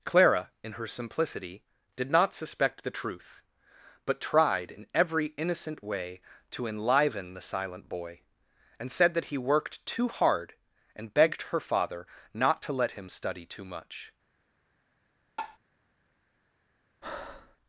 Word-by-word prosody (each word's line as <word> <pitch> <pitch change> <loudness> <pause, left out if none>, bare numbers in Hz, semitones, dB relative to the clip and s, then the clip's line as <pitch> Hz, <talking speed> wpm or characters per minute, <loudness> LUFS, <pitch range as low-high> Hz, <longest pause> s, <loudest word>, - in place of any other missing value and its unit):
Clara - - +6
in 110 0 -9
her 115 +1 -6
simplicity 115 - -4 0.3
did 125 +1 -3
not 170 +5 +6
suspect 155 - -1
the - - -5
truth; - - -8 0.6
but - - 0
tried 145 - +3
in 105 - -16
every 160 -3 +3
innocent 155 -4 -3
way 90 -3 -5 0.3
to 125 - -4
enliven 110 -3 +2
the 95 - -12
silent 95 0 -5
boy, 85 -1 -8 0.6
and 125 +3 -6
said 175 +5 +6
that 170 - 0
he 145 - -5
worked 140 +4 0
too 245 +1 0
hard, - - +2 0.4
and 110 -1 -11
begged 155 +4 +6
her - - -2
father 85 +1 -1 0.3
not 130 +8 +2
to 150 - -4
let 125 -3 +1
him 95 -2 -12
study 90 -1 -6
too 100 - -11
much. 95 - -11
120 Hz, 130 wpm, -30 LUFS, 95-155 Hz, 0.6 s, Clara